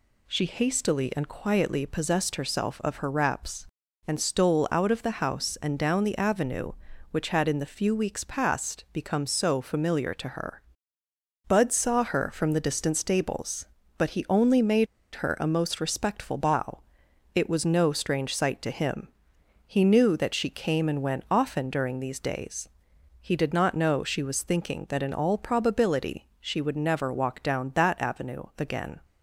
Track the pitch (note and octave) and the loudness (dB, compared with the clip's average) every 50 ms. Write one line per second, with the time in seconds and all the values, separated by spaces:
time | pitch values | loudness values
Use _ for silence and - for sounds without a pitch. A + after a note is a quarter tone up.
0 | _ _ _ _ _ _ - - F#3+ F3 - - A#3+ B3+ B3+ - - - D#3 C#3 | _ _ _ _ _ _ -2 -2 -2 -2 0 -2 -2 0 0 0 0 0 0 0
1 | C3+ - - - D3+ - - - - G3+ G#3 G3+ E3 - - C#3+ C#3 - - F3 | 0 -2 -2 -4 -4 -4 -8 -6 -2 0 2 2 2 0 0 -4 -4 -4 -4 -4
2 | D#3 - E3+ F#3 - - - - C#3 - - - A2 - - - - D3+ C#3+ - | 0 2 0 0 0 -2 -4 -4 -4 -4 -2 -2 -2 -4 -4 -4 -4 -4 -4 -2
3 | - C#3 C3+ D3+ D3 C#3 - - - - - - - - _ _ _ _ _ _ | -6 -2 0 2 2 2 0 -2 -8 -10 -12 -12 -14 -18 _ _ _ _ _ _
4 | _ - D3+ D3 - - - - F#3 F3+ E3 D3+ D3 - - E3 F#3 G3+ A3+ A3+ | _ -4 -4 -2 -2 -2 2 4 4 6 6 4 2 2 2 0 2 2 0 0
5 | - A#3+ A3 - D#3 C3+ C3+ C#3 - - - - - D3+ C#3+ C#3 D#3 D3+ E3+ G3 | -2 -6 -4 -2 -2 -4 -2 -4 -6 -8 -6 -4 -4 -4 -2 0 0 2 2 2
6 | G#3 G#3+ - - G3 G#3+ G#3+ G3 D#3 B2+ B2+ - - - - - - - - - | 0 0 0 0 0 0 0 0 -2 -2 -2 -4 -6 -6 -8 -12 -14 -16 -16 -16
7 | - - - D#3 - - - D#3+ D3+ D#3 D3 C#3+ C#3+ - - - G3+ G#3 A3 A3 | -12 -4 -4 -4 -2 0 0 2 2 2 0 0 -2 -6 -4 0 0 0 2 2
8 | A3 G3 - - - - - C#4 C4 F3 - D#3 - - - - - _ _ D#3 | 0 -2 -2 -8 -10 -6 -4 0 2 2 0 0 -2 -8 -8 -10 -16 _ _ -8
9 | - - - D3 C#3+ C3+ - - - F3 C#3+ C3 B2+ - - D3+ D3+ E3+ E3+ D3 | -6 -4 -4 -2 -2 -2 -2 0 2 2 0 0 -2 -4 -2 0 0 2 0 0
10 | - - - - - B2+ - - - - - - _ - _ _ _ _ _ _ | 0 -2 -6 -6 -8 -10 -8 -8 -10 -10 -10 -12 _ -20 _ _ _ _ _ _
11 | _ _ _ _ _ _ _ _ _ - G3 G3+ G#3 B3 - - - B3 A#3+ A#3+ | _ _ _ _ _ _ _ _ _ 4 6 6 6 6 2 0 0 2 2 2
12 | A#3+ - - C#3 - - - - E3+ D#3 D#3 D#3 - C#3+ - - - D#3+ D3+ - | 2 2 0 0 0 -2 -2 0 0 2 2 2 0 0 -2 0 0 0 0 0
13 | - - F#3 F#3 - - - - - - - - - _ _ _ _ _ _ _ | 0 2 2 2 2 0 -4 -6 -6 -8 -8 -10 -10 _ _ _ _ _ _ _
14 | F3 D3 - F#3 - - F#3 G#3 A#3 B3 C4 B3+ A3+ G#3 G#3+ A3 A3 - _ _ | -2 0 0 -6 0 2 4 4 6 6 6 6 4 4 4 4 2 2 _ _
15 | _ _ - - - - - - D3+ D#3 D#3+ E3+ E3+ E3 - - D#3+ - - - | _ _ -8 -4 -2 -2 0 0 0 2 2 2 0 0 -2 -4 -4 -4 -2 -2
16 | - G#3 G#3 - - - C3+ C#3+ C#3+ D3+ D#3 C3 - - - - _ _ _ _ | -2 -4 -4 -6 -8 -8 -4 0 2 2 2 2 0 -6 -10 -16 _ _ _ _
17 | _ _ _ _ _ _ _ F3+ - - E3 D#3+ - E3 E3 F3 F3 D3+ D3 - | _ _ _ _ _ _ _ 0 2 2 0 0 2 2 4 4 4 4 2 0
18 | - - D3 C#3 C3+ C3 - - D3 C#3 - - - A#2 B2+ - D#3+ C3+ - - | -2 -2 -2 -2 -2 -4 -2 0 0 0 0 -2 -6 -8 -2 -2 -2 -2 -2 -4
19 | - - _ _ _ _ _ _ _ _ _ _ _ _ - G3+ F#3+ F#3+ G#3 A#3 | -10 -14 _ _ _ _ _ _ _ _ _ _ _ _ 2 4 6 8 8 8
20 | B3+ A3 E3 D3+ D3 - - - - C#3+ - - - - D#3+ D#3+ D#3+ D#3 D3 C#3+ | 8 6 4 2 0 -2 -2 -4 -4 -4 -6 -4 -2 0 0 2 2 0 0 -2
21 | C3+ C#3 C3 C3 - - F3+ A3 C4 - - - C3 C3 C3 C#3+ C3 B2+ B2+ C3 | -2 -2 -4 -4 -2 0 2 2 2 0 -2 -4 -4 -2 -2 -2 -2 -2 -4 -6
22 | C3+ C3 C3+ - - - - - - - - - - - _ _ _ _ _ _ | -6 -8 -8 -6 -4 -4 -4 -4 -8 -10 -10 -12 -12 -14 _ _ _ _ _ _
23 | - - - - - - F3+ D#3 E3 D3 E3 E3+ F#3 F#3 - D#3 D#3+ D#3+ D3 C3 | -20 -20 -20 -20 -2 -2 0 2 2 2 2 2 2 2 2 2 2 2 2 2
24 | - - - - C#3+ C3+ C3+ - - - F3 E3+ - - - - - - C#3+ C#3+ | 0 -4 -4 -4 -4 -4 -4 -6 -2 0 -2 -2 0 -4 -8 -8 -6 -6 -4 -4
25 | C#3 C3+ - - D3+ F3 G#3 G#3 - - B3 A#3 A3+ A#3 G#3 - A#3 G3 D3+ C3 | -2 -2 -2 -2 0 0 0 -2 -2 -2 -2 2 2 2 4 4 2 4 2 0
26 | - D#2 - - _ _ _ _ - - - E3 C#3+ D3+ C#3 D3+ D3+ E3 D#3+ D3+ | -2 -4 -8 -10 _ _ _ _ -10 -6 -4 -2 -2 -2 -2 0 0 0 0 0
27 | C#3 C3 B2 B2 C3 B2 - - - D3+ C3+ C3 B2+ C3+ C3 E3 E3 F3+ - - | 0 -2 0 0 -2 -2 -2 -2 -2 0 0 0 -2 0 2 2 2 2 2 0
28 | - A#2+ B2 - C3 B2+ C3 C#3+ - - _ - C#3 - C3 B2 - - - - | -2 -4 -4 -6 -8 -8 -8 -10 -12 -14 _ -6 -6 -4 -4 -6 -6 -8 -12 -14
29 | _ _ _ _ | _ _ _ _